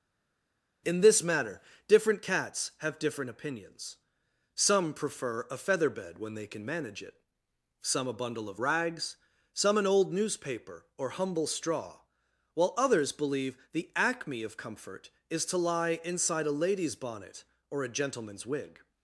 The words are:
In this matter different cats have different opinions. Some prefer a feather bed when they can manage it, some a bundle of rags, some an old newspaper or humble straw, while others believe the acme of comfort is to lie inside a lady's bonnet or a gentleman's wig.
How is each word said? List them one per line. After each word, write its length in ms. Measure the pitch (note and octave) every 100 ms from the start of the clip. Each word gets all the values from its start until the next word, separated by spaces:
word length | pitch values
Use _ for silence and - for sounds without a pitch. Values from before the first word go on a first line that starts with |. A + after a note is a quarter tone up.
| _ _ _ _ _ _ _ _
In 160 | - F3+
this 220 | G#3+ G#3
matter 400 | E3 D#3+ A2+ F#2 - - -
different 320 | G#3+ A3 G3+
cats 520 | - F3+ A#2+ - - _
have 200 | D#3 -
different 320 | D3+ C#3 B2+
opinions. 680 | A2 D3+ B2 F2+ - - - _ _ _ _ _
Some 380 | - - G3+ E3
prefer 540 | - D3 - B2+ A2+ -
a 60 | C3+
feather 340 | - F#3+ D3+
bed 280 | A2 F2+ E2+
when 160 | G#2+
they 120 | G#2+ G#2
can 180 | A2
manage 380 | G#2+ E3+ B2 G2+
it, 180 | F#2+ _ _ _ _ _ _ _
some 260 | - C#3+ B2+
a 60 |
bundle 380 | A2 B2 A#2 G#2+
of 100 | F#2+
rags, 580 | C3 E3 E3+ E3 - - _ _ _
some 240 | - G3+ G#3
an 80 | G3
old 260 | G3 F3
newspaper 760 | F3+ G#3+ - C#3+ A2+ - E2+ _ -
or 120 | C3
humble 360 | - F#3+ E3 D3+
straw, 540 | - E3 D3+ F2+ - _ _ _ _ _
while 200 | D#3 F3+ A3+
others 340 | C4+ G3 C3+
believe 460 | - D3 C#3 C3+ - _
the 180 | D#3+ -
acme 500 | E3+ G#3+ B3 - A#2+
of 140 | A2 -
comfort 520 | B2 G#2 - F#2+ - _ _
is 160 | D#3+ -
to 120 | F3+
lie 420 | E3+ E3+ E3 E3 E3+
inside 420 | F3 - D#3+ D3+
a 40 |
lady's 440 | D3 F3 G3 D#3+ -
bonnet 480 | B2+ G#2+ F2+ - - _ _
or 140 | C#3+
a 60 | B2+
gentleman's 560 | A#2 C#3+ B2 G#2+ G2 A2
wig. 340 | C#3 E2+ E2 _ _